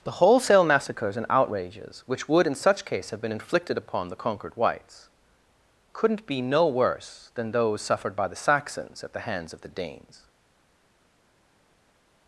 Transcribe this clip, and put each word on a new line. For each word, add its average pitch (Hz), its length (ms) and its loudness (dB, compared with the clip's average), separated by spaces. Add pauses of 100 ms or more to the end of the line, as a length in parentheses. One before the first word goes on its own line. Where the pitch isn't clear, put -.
The 139 80 -8
wholesale 202 520 6
massacres 131 520 0
and 113 140 -6
outrages 98 760 -2
which 127 200 -6
would 170 200 6
in 139 80 -2
such - 300 2
case - 260 -6
have 107 100 -10
been 113 100 -4
inflicted 127 460 -2
upon 95 320 -6
the 92 60 -10
conquered 98 420 -8
whites 98 520 -2 (840)
couldn't 220 320 0
be 135 160 -4
no 143 260 2
worse 120 680 -2
than 113 160 -6
those 110 300 0
suffered 107 340 -2
by 98 120 0
the 90 80 -8
Saxons - 680 -2
at - 100 -16
the - 80 -8
hands 90 320 -8
of - 80 -18
the - 60 -18
Danes. - 560 -12 (2000)